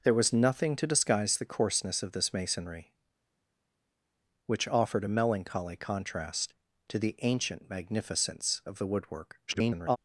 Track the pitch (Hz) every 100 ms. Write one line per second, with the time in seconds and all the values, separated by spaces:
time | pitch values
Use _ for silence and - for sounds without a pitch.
0 | 135 117 113 117 127 131 160 143 156 151
1 | - 107 104 - 117 - 107 - 95 -
2 | 95 92 - 98 92 - 87 82 - _
3 | _ _ _ _ _ _ _ _ _ _
4 | _ _ _ _ - 110 - 120 110 104
5 | 98 107 117 101 92 95 87 87 - 98
6 | 95 87 80 - - - _ _ - 107
7 | 110 - 123 123 - 87 - 95 90 110
8 | - 95 - - - - - 98 98 101
9 | - 78 - - - - 113 87 85 123